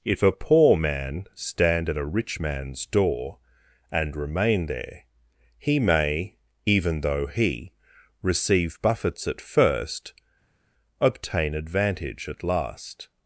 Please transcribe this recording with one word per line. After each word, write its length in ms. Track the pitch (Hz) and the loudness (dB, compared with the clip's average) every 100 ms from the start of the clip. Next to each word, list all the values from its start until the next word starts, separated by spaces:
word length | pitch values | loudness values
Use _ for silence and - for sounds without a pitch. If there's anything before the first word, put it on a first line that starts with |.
If 200 | 110 98 | -2 4
a 80 | 101 | 2
poor 460 | - - 160 151 90 | 2 4 6 8 6
man 500 | 78 69 67 69 95 | 2 -2 -4 -8 -10
stand 560 | - - - 87 85 82 | -12 -10 2 2 4 0
at 80 | 76 | -2
a 80 | 73 | -2
rich 340 | 101 - - | -2 -4 -6
man's 480 | 78 69 67 65 - | -6 -6 -8 -10 -2
door 540 | 101 92 62 65 - _ _ _ _ _ | 2 2 0 -6 -12 _ _ _ _ _
and 260 | 85 78 | -2 -2
remain 520 | 71 73 82 113 104 80 | -4 -4 0 2 0 0
there, 400 | 62 - - _ _ _ _ _ _ | -6 -8 -14 _ _ _ _ _ _
he 220 | - 147 | -2 2
may 560 | 104 80 73 76 95 _ _ _ - | 4 4 2 -2 -6 _ _ _ 2
even 340 | 101 85 80 | 2 2 -2
though 240 | 73 71 71 | -2 -2 -4
he 460 | 113 107 60 - _ _ _ _ _ | -2 -2 -2 -12 _ _ _ _ _
receive 600 | 92 85 - 95 85 - | -2 -2 2 2 0 -2
buffets 460 | 113 113 87 - - | -2 0 -4 -4 -8
at 120 | 71 | -8
first, 760 | - - 104 64 - - - _ _ _ _ _ _ _ _ _ | -2 2 4 2 -6 -10 -14 _ _ _ _ _ _ _ _ _
obtain 540 | 135 - - 87 78 | 0 0 -4 -2 0
advantage 760 | 76 80 92 104 92 71 57 - | -4 -4 -2 -2 -2 -8 -8 -12
at 160 | 73 | -6
last.' 640 | 87 90 62 - - - - _ | -2 -2 -2 -10 -16 -16 -20 _